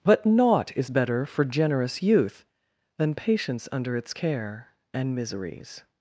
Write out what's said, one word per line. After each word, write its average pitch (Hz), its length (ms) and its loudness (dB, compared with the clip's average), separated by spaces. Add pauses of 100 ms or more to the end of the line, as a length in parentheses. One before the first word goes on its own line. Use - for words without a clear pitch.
But 208 220 4
naught 220 500 4
is 131 140 -2
better 127 380 0
for - 180 0
generous 135 580 0
youth 185 440 2 (520)
than 156 160 0
patience 170 580 -2
under 127 240 -4
its - 180 -8
care 117 580 -6 (240)
and 131 220 -2
miseries. 104 680 -8 (180)